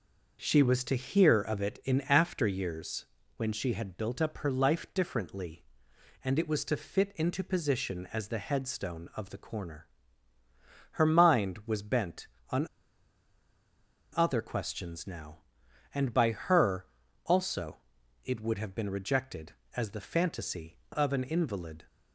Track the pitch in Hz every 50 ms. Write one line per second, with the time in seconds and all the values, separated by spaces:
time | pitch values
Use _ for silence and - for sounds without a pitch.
0 | _ _ _ _ _ _ _ - - - - 151 139 123 127 127 - - 139 123
1 | - - - 196 196 156 117 107 101 - 110 98 101 104 - - _ - 131 135
2 | - - 143 151 170 - - - 123 104 95 95 95 87 80 80 82 - - -
3 | - _ _ _ _ _ _ - 113 110 104 - - 131 107 95 113 98 90 -
4 | 110 110 127 - 160 156 - - - 143 131 131 135 139 160 170 - _ _ 190
5 | 175 - - 123 92 - - 98 92 82 82 - - - - - - _ - _
6 | - - - - - 131 135 147 170 151 156 143 - - 156 - - - - 190
7 | 202 196 - - 156 175 - - 180 - 190 180 151 143 131 120 - - 95 87
8 | 92 - - 110 101 - 120 104 - - 143 135 135 - - - - 90 85 82
9 | 85 - - - 101 - - 95 - - - 107 95 85 78 76 - _ _ _
10 | _ _ _ _ _ _ _ _ _ _ _ _ _ - - - - - - -
11 | 160 156 160 170 175 170 143 113 101 95 90 110 107 110 110 101 101 104 131 120
12 | 101 87 - - - - _ - _ - - 131 156 - _ _ _ _ _ _
13 | _ _ _ _ _ _ _ _ _ _ _ _ _ _ _ _ _ _ _ _
14 | _ _ - 165 165 - - 117 - - - 104 90 - - - 95 85 85 82
15 | - 101 90 82 76 76 73 - _ _ _ _ _ _ - - _ _ - 139
16 | 139 127 110 131 117 117 107 - - - 185 175 127 101 92 92 - _ _ _
17 | _ _ _ _ _ - 175 190 175 - - - 85 78 - - _ _ _ _
18 | _ _ _ _ _ - 127 107 107 113 110 95 110 98 98 113 104 101 95 98
19 | 95 - 139 131 131 - - 82 78 - - _ _ _ - - 117 101 101 104
20 | - - - 165 180 175 - - - - - 90 80 80 - _ _ _ - 151
21 | 147 135 139 131 127 127 156 175 170 120 104 92 85 80 80 78 - _ _ _
22 | _ _